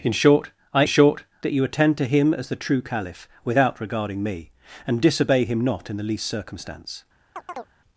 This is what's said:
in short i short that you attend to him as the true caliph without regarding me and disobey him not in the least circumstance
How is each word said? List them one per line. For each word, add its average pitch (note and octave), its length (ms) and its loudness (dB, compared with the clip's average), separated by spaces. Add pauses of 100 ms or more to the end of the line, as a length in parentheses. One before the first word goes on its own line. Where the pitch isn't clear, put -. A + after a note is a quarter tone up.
in A#2 80 0
short D3 380 4 (240)
i C#3 120 4
short D3 380 4 (180)
that D3+ 120 -4
you C3+ 100 0
attend D3+ 340 2
to D3 80 -2
him C#3+ 280 2
as B2+ 160 -6
the C3 60 -4
true C3 260 -2
caliph G2 460 -10 (160)
without B2 380 0
regarding G#2 400 -6
me F#2+ 300 -6 (340)
and A#2+ 160 -2
disobey C3+ 440 2
him A2+ 160 -4
not B2 280 -4
in G#2 80 -8
the G#2 60 -8
least G#2+ 240 -6
circumstance - 760 -12 (920)